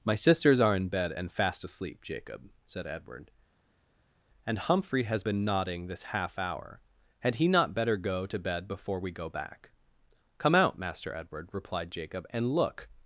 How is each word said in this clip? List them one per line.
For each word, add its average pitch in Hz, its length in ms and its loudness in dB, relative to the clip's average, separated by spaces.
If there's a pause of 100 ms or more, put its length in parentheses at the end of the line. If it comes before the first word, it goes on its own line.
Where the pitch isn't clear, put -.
"My 110 120 2
sisters 147 440 6
are 107 160 6
in 95 120 0
bed 90 280 0
and 90 180 -6
fast 95 320 0
asleep, - 380 -10
Jacob," - 460 -10 (160)
said 87 220 -8
Edward, 73 440 -10 (1160)
"and 113 120 -2
Humphrey 160 460 2
has 110 200 -2
been 101 220 0
nodding 92 420 0
this 90 180 -8
half 92 340 -4
hour; 90 420 -6 (400)
had 120 160 0
he 147 100 2
not 175 280 4
better 113 220 2
go 95 300 -2
to 104 120 -4
bed 90 280 -2
before 98 320 -4
we 90 140 -4
go 85 160 -8
back?" - 420 -8 (680)
"Come 160 180 4
out, 185 220 4
Master - 360 -6
Edward," 82 380 -8
replied 87 400 -4
Jacob, 82 380 -8
"and 120 240 0
look." 151 340 0 (180)